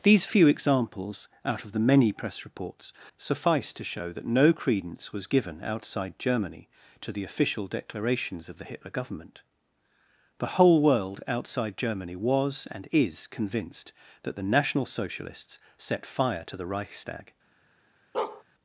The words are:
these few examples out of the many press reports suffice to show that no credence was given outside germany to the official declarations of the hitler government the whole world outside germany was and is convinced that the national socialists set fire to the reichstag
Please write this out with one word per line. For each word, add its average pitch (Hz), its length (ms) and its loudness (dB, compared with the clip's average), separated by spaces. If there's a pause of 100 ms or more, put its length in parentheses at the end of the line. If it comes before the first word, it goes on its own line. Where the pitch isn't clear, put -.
these 208 220 8
few 185 220 6
examples 120 800 0 (160)
out 113 180 -4
of 104 100 -14
the 110 60 0
many 120 320 8
press - 320 -8
reports - 480 -12 (280)
suffice 151 540 0
to - 100 -10
show 87 300 -6
that 87 120 -10
no 131 260 6
credence 98 640 -2
was 98 140 -8
given 87 360 0
outside 110 540 -6
germany 98 500 -2 (340)
to - 100 -10
the 101 120 -6
official 101 440 -2
declarations 107 840 -4
of 87 80 -14
the 85 60 -14
hitler - 260 -14
government 95 540 -10 (960)
the - 180 -2
whole 175 240 8
world 107 460 2
outside 117 500 -4
germany 95 380 -4
was 135 560 -2
and 95 200 -12
is 120 360 0
convinced - 680 -6 (300)
that - 120 -6
the 98 80 -8
national 131 440 2
socialists - 720 -8 (180)
set - 260 -6
fire 110 420 -2
to - 120 -12
the 90 80 -6
reichstag - 680 -8 (1300)